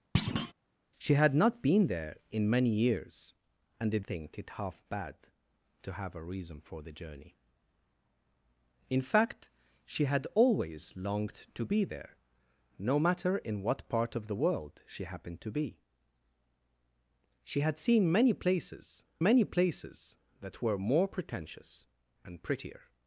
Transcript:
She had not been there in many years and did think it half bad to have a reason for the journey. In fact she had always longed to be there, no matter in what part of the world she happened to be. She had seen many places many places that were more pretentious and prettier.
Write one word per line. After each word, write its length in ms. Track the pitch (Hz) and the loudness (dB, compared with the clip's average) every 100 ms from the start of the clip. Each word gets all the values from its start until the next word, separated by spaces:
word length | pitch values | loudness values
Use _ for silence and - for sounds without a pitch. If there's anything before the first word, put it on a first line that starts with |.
| _ - - - - _ _ _ _ _ | _ 0 0 -2 -4 _ _ _ _ _
She 160 | - | 0
had 200 | 143 151 | 4 4
not 280 | 139 220 240 | 6 4 4
been 260 | 131 196 156 | 2 4 4
there 300 | 85 78 - _ | 0 -4 -10 _
in 200 | 110 104 | 0 2
many 200 | 123 127 | 4 4
years 640 | 107 123 95 - - - _ _ _ _ _ | 4 2 2 -2 -8 -8 _ _ _ _ _
and 100 | 113 | 0
did 160 | 107 | 0
think 340 | 98 87 78 - | -2 -8 -6 -12
it 120 | - | -12
half 340 | - 98 - _ | -6 -6 -8 _
bad 260 | 104 80 - _ _ _ _ _ _ | -8 -6 -12 _ _ _ _ _ _
to 120 | - | -10
have 220 | 92 95 87 | -8 -8 -8
a 80 | |
reason 360 | 82 95 82 78 | -6 -6 -6 -12
for 220 | - 80 | -12 -12
the 100 | 78 | -12
journey. 440 | 76 82 71 76 _ _ _ _ _ _ _ _ _ _ _ _ _ _ _ _ | -12 -12 -12 -16 _ _ _ _ _ _ _ _ _ _ _ _ _ _ _ _
In 120 | 131 | -2
fact 480 | 131 214 226 - - _ _ _ - | 2 2 2 -4 -20 _ _ _ -12
she 180 | - 139 | -2 0
had 200 | 139 131 | 0 0
always 640 | 214 254 170 82 78 - 92 | 4 4 4 -2 -6 -10 -6
longed 500 | 98 104 107 - - | -2 -2 -2 -6 -16
to 100 | - | -6
be 200 | 117 214 | -2 0
there, 320 | 165 71 - _ _ _ _ _ _ - | 0 -4 -12 _ _ _ _ _ _ -6
no 220 | 104 143 | 0 2
matter 400 | 165 180 180 190 | 2 2 0 -2
in 240 | 113 104 | -2 -2
what 260 | 98 135 _ | -2 -4 _
part 280 | 113 117 120 | -2 0 -4
of 100 | 107 | -4
the 100 | 101 | 0
world 460 | 160 139 76 - | 0 0 -6 -14
she 200 | - - | -18 -10
happened 360 | 87 90 87 85 | -8 -8 -10 -8
to 120 | 110 | -6
be. 280 | 131 147 - _ _ _ _ _ _ _ _ _ _ _ _ _ _ _ _ | -4 -4 -8 _ _ _ _ _ _ _ _ _ _ _ _ _ _ _ _
She 160 | - 143 | -6 0
had 180 | 151 151 | 0 0
seen 320 | - 233 175 | 4 6 6
many 240 | 180 254 | 6 4
places 680 | - 180 185 - - - - - _ | 4 0 0 -2 -10 -12 -12 -14 _
many 240 | 175 254 | 4 6
places 720 | 208 180 185 - - - - - _ _ | 4 2 2 0 -10 -12 -12 -14 _ _
that 200 | 95 - | -12 -2
were 180 | 117 101 | 0 2
more 300 | 98 147 196 | 2 2 2
pretentious 800 | - - 107 78 - - - - _ _ _ | -2 -6 -8 -8 -12 -12 -12 -14 _ _ _
and 180 | 98 87 | -14 -12
prettier. 480 | - 139 - - _ _ | -6 -4 -6 -14 _ _